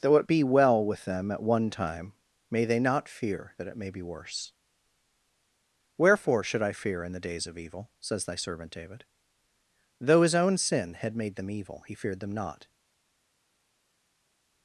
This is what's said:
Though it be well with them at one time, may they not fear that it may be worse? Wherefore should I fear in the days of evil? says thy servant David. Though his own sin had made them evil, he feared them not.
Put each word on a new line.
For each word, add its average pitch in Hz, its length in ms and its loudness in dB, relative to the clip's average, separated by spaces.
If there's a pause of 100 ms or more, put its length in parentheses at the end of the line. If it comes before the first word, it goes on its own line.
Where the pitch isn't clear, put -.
Though 143 160 6
it - 120 2
be 160 160 4
well 127 400 6
with 104 220 -4
them 95 260 -2
at 101 120 -4
one 113 280 2
time, 85 440 -6 (360)
may 113 140 0
they 117 140 2
not 131 300 0
fear 95 500 -6
that 90 80 -8
it - 100 -12
may 98 140 -8
be 95 120 -10
worse? 85 500 -12 (1400)
Wherefore 156 480 4
should 113 180 -2
I 101 100 0
fear 92 300 -4
in 87 100 -8
the 92 80 -8
days 85 280 -6
of 82 100 -14
evil? 85 400 -12
says - 260 -6
thy 87 120 -8
servant 82 340 -8
David. 85 340 -16 (960)
Though 156 220 6
his 165 120 4
own 180 220 4
sin 95 380 -2
had 110 220 -6
made 107 180 -4
them 95 160 -6
evil, 101 380 -8
he 104 80 -10
feared 95 240 -6
them 101 120 -8
not. 101 360 -8 (2000)